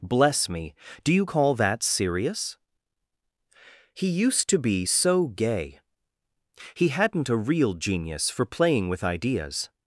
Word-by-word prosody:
"Bless 135 +9 +3
me, 80 -3 -9 0.3
do 155 - +2
you 195 +2 +3
call 145 -6 +2
that 115 -1 0
serious?" 95 - -1 1.4
"He 190 - -3
used 215 +9 +2
to 195 - +5
be 100 -9 -1
so 180 - +3
gay. 110 - -4 0.9
He 175 -1 +2
hadn't 185 - 0
a 115 - +2
real 130 - 0
genius 80 -3 -2
for - - -2
playing 150 - +1
with 90 +1 -5
ideas. 90 - -3
120 Hz, 135 wpm, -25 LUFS, -, 1.4 s, to